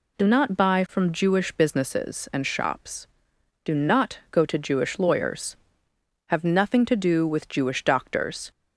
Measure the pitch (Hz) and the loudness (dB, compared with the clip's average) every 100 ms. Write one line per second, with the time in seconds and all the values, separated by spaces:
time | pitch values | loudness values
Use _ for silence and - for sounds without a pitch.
0 | _ - 202 247 285 190 190 185 185 - | _ 0 4 4 2 2 2 2 0 0
1 | 180 165 190 190 180 - 156 139 131 - | -2 2 2 2 -2 2 2 2 -2 -4
2 | - - - 139 135 - 80 - - - | -6 -10 -6 -6 -4 -4 -4 -6 -10 -14
3 | - _ _ _ _ _ - 147 151 240 | -14 _ _ _ _ _ -4 -2 2 2
4 | 226 - _ - 156 160 147 135 - - | 0 -8 _ 0 0 -2 -2 -2 -2 -2
5 | 180 139 60 - - - _ _ _ _ | 0 0 -2 -6 -12 -14 _ _ _ _
6 | _ _ _ 165 170 175 202 247 240 226 | _ _ _ -2 2 2 2 0 2 0
7 | 185 165 160 156 - - 131 131 - 131 | 2 0 0 -2 -4 -4 -2 -2 0 0
8 | - - 73 - - _ _ | -2 -4 -4 -8 -14 _ _